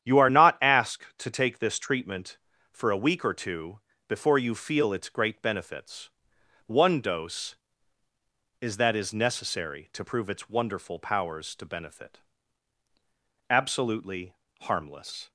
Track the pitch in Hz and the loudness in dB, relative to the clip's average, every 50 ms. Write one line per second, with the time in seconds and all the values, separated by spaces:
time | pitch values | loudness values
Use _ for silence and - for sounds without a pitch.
0 | _ 120 131 139 135 131 131 147 160 170 - - 131 139 139 127 113 - - - | _ 6 6 6 8 8 8 8 8 8 8 6 4 6 6 6 4 2 -8 -12
1 | - - _ - - 127 - - 131 127 123 _ 117 107 - - - - 135 127 | -14 -20 _ -10 -10 -8 -2 0 0 0 0 _ -2 -2 -2 -4 -2 -2 -2 -2
2 | - 92 98 92 90 - - _ _ _ _ _ _ _ _ - - 113 101 98 | -2 -6 -8 -8 -8 -12 -18 _ _ _ _ _ _ _ _ -2 0 0 0 2
3 | 110 151 180 175 - 110 - - - 101 87 82 80 85 104 - _ _ _ _ | 2 0 0 2 -2 -4 -4 -4 -6 -6 -6 -6 -8 -10 -12 -16 _ _ _ _
4 | _ _ 107 - - 156 143 139 123 120 110 - - - 156 147 139 104 98 90 | _ _ -8 -2 2 2 2 4 2 0 -4 -6 -6 -2 0 0 0 0 -2 -4
5 | - - _ - 110 110 107 _ - 113 107 95 85 - 80 69 - - - - | -8 -8 _ -2 -2 -2 -2 _ -2 -2 -2 -2 -6 -8 -14 -14 -14 -14 -16 -16
6 | - - _ _ _ _ _ _ _ _ _ _ _ - 110 131 170 185 175 139 | -18 -18 _ _ _ _ _ _ _ _ _ _ _ -2 2 4 4 4 4 0
7 | 107 101 90 82 80 87 - - - - - _ _ _ _ _ _ _ _ _ | -2 -2 -4 -4 -6 -10 -10 -10 -10 -12 -14 _ _ _ _ _ _ _ _ _
8 | _ _ _ _ _ _ _ _ _ _ _ _ 127 117 101 101 120 117 107 107 | _ _ _ _ _ _ _ _ _ _ _ _ -8 -8 -2 2 2 2 2 0
9 | 98 - 107 107 117 123 - - - - - 95 85 78 73 71 78 _ - - | -4 -4 -2 0 0 0 0 -4 -8 -8 -6 -6 -6 -6 -8 -12 -16 _ -12 -12
10 | 90 - - 120 107 95 98 - - _ 107 117 117 110 98 87 - - 87 82 | -10 -4 -4 -4 -4 -4 -8 -10 -10 _ -2 -2 -2 -2 -4 -8 -8 -10 -12 -10
11 | - - 107 101 90 85 80 80 78 - - - 98 80 87 85 82 76 - - | -6 -4 -2 -2 -2 -4 -6 -10 -10 -12 -14 -14 -12 -10 -10 -10 -10 -12 -16 -18
12 | 57 - _ _ _ _ _ _ _ _ _ _ _ _ _ _ _ _ _ _ | -20 -20 _ _ _ _ _ _ _ _ _ _ _ _ _ _ _ _ _ _
13 | _ _ _ _ _ _ _ _ _ _ 123 127 135 123 - - 127 117 110 110 | _ _ _ _ _ _ _ _ _ _ 2 2 2 2 -4 -2 -2 -2 -2 -4
14 | - 95 95 92 90 92 _ _ _ _ _ _ - - 107 85 76 73 71 73 | -6 -8 -10 -10 -10 -12 _ _ _ _ _ _ -4 -2 -2 -2 -2 -8 -16 -16
15 | - - - - - _ | -16 -16 -16 -16 -16 _